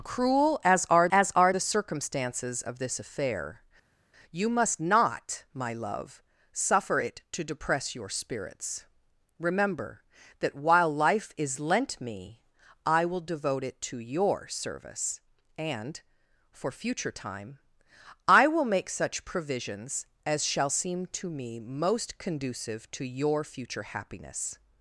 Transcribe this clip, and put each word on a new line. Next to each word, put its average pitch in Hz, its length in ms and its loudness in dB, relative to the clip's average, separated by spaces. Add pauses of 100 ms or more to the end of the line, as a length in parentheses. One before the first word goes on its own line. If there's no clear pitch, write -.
Cruel 269 600 4
as 185 260 6
are 170 220 8
as 196 240 6
are 180 160 8
the 190 120 2
circumstances 135 1000 -2
of 123 180 -10
this 127 200 -4
affair, 101 640 -4 (680)
you 190 180 -2
must 233 300 0
not, 175 760 2
my 123 200 -4
love, 110 480 -8 (320)
suffer 190 480 2
it - 300 -6
to 175 120 -6
depress 151 520 -4
your 110 160 -10
spirits: - 760 -8 (540)
remember, 175 640 -2 (360)
that 147 140 0
while 165 400 6
life 156 420 2
is 139 240 -4
lent 185 400 0
me, 110 440 -12 (420)
I 165 220 4
will 180 140 -4
devote 147 420 -2
it 131 260 -8
to - 80 -8
your 131 520 -2
service; - 720 -8 (360)
and, 143 460 -6 (480)
for - 200 -8
future 220 400 -6
time, 104 480 -12 (680)
I 214 180 10
will 311 180 2
make 196 260 0
such - 340 -4
provisions 127 800 -6 (220)
as 151 180 0
shall 143 240 0
seem 180 380 -2
to - 240 -8
me 123 280 -8
most 147 600 -2
conducive 131 720 -6
to - 120 -10
your 143 400 -2
future 120 380 -10
happiness. - 800 -10 (220)